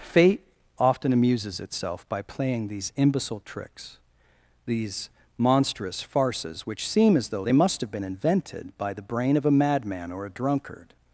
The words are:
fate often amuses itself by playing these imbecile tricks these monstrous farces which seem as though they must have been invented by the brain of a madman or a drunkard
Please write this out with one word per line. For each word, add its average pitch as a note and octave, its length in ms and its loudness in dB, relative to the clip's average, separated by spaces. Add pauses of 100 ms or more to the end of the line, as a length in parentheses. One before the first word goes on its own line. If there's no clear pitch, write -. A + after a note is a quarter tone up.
fate F3+ 400 4 (360)
often B2+ 340 2
amuses A#2+ 480 2
itself - 480 -8
by G2+ 140 -6
playing B2 460 -4
these G2+ 280 -8
imbecile C3+ 440 0
tricks - 580 -16 (680)
these A2 440 -6 (280)
monstrous A#2+ 640 2
farces A#2 640 -4
which - 220 -8
seem G#3+ 280 6
as A#2 140 0
though G2 160 -6
they A2 100 2
must D#3+ 300 4
have A2 100 -6
been G#2 120 -6
invented F#2+ 760 -4
by G2+ 160 -4
the G2+ 80 -10
brain B2 360 0
of D3 80 -2
a D3 60 4
madman B2 600 0
or F#2+ 140 -8
a G2+ 40 -10
drunkard B2+ 680 -6 (180)